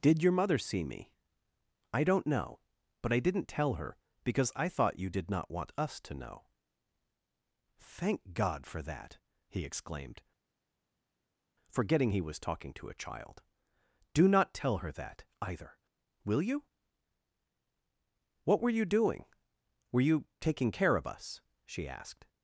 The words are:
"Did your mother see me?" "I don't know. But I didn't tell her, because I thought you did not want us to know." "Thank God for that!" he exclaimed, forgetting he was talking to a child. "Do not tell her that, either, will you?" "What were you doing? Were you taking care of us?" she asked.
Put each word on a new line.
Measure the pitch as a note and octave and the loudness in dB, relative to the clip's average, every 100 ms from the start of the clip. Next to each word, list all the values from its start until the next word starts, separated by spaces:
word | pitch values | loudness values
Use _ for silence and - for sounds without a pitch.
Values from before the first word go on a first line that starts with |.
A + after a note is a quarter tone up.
"Did | C#3+ D#3+ | 6 6
your | F3+ | 4
mother | F3+ G3+ C#3 | 4 2 0
see | - G2 | 0 -2
me?" | D2 G#1 - _ _ _ _ _ _ _ _ | -4 -8 -14 _ _ _ _ _ _ _ _
"I | B2+ | 0
don't | D3+ F#3+ | 2 2
know. | - C3 B1 - _ _ _ _ | 2 0 -2 -10 _ _ _ _
But | A#2+ | 0
I | A#2+ | 2
didn't | D3+ F#3 - | 2 0 -4
tell | - D3 | 0 0
her, | E2+ D2+ - _ _ | 0 -6 -10 _ _
because | - B2 B2+ | -2 0 0
I | - E3+ | -2 -4
thought | - A2 - | 2 0 2
you | F#2 | -4
did | F#2 E2+ | -4 -2
not | F#2+ - | -4 -2
want | E2+ - - | -6 -6 -4
us | D3+ - | -4 -6
to | - | -10
know." | C#3 A#2+ - _ _ _ _ _ _ _ _ _ _ _ _ _ _ | -10 -10 -14 _ _ _ _ _ _ _ _ _ _ _ _ _ _
"Thank | - - F3+ G#3+ - | -20 -4 -2 -2 -4
God | E2+ G2 D2 | 0 0 0
for | C#2 E2 | -8 -8
that!" | D2 C2+ - - _ _ _ | -6 -10 -12 -20 _ _ _
he | G2 | -6
exclaimed, | C#2+ - - D2+ C2+ - _ _ _ _ _ _ _ _ _ _ _ _ _ _ _ | -4 -8 -8 -10 -10 -16 _ _ _ _ _ _ _ _ _ _ _ _ _ _ _
forgetting | - G2+ D#3 B2 | -2 2 4 4
he | G2+ | 2
was | D#2 D2 | -2 -6
talking | - E2 C#2 | -6 -6 -8
to | - - | -12 -14
a | |
child. | - - A#1 - - _ _ _ _ _ _ _ | -10 -10 -10 -14 -20 _ _ _ _ _ _ _
"Do | D3 F#3 | 4 6
not | G3 - | 6 2
tell | - C#3 G2 | -2 -2 -2
her | F2 | -4
that, | - D2 - - _ | -8 -12 -14 -20 _
either, | F#2+ F2 - - _ _ _ _ | -8 -8 -12 -20 _ _ _ _
will | G2+ A2+ | -2 0
you?" | G3+ D4 _ _ _ _ _ _ _ _ _ _ _ _ _ _ _ _ _ _ | 0 -4 _ _ _ _ _ _ _ _ _ _ _ _ _ _ _ _ _ _
"What | - E3+ | 2 4
were | A#3+ A3+ | 4 2
you | G3+ | 2
doing? | G#3 G#3 D#2 - _ _ _ _ _ _ | 2 2 -2 -12 _ _ _ _ _ _
Were | B2 C#3 | 2 4
you | D#3 - _ | 4 0 _
taking | D#3+ D3 A#2+ | -2 0 0
care | - F#3 G2 | 2 2 2
of | B1 | 0
us?" | - - - _ _ - | -10 -14 -16 _ _ -12
she | - C#2+ | -8 -8
asked. | A1+ - - - _ | -10 -14 -18 -20 _